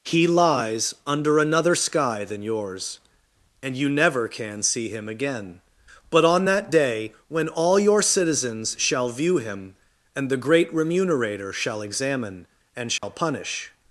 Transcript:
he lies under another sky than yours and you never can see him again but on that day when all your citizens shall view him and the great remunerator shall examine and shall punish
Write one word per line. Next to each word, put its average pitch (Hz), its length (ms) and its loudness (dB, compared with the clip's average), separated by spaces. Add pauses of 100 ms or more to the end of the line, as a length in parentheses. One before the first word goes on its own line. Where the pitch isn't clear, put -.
he 165 240 4
lies 135 640 2 (120)
under 151 340 2
another 160 360 4
sky 120 500 0
than 101 160 -10
yours 104 580 -6 (600)
and 135 140 -8
you 139 120 0
never 143 400 2
can 107 360 -8
see 113 260 -2
him 107 180 -8
again 110 520 -6 (500)
but 160 160 6
on 180 220 4
that 190 260 0
day 123 440 2 (160)
when 156 200 -2
all 175 300 4
your 208 240 4
citizens 127 760 0
shall 127 300 0
view 156 300 0
him 98 360 -8 (400)
and 139 140 -4
the 135 80 0
great 165 360 4
remunerator 156 800 0
shall 107 300 -6
examine 104 640 -6 (300)
and 120 160 -6
shall - 180 -6
punish - 600 -6 (180)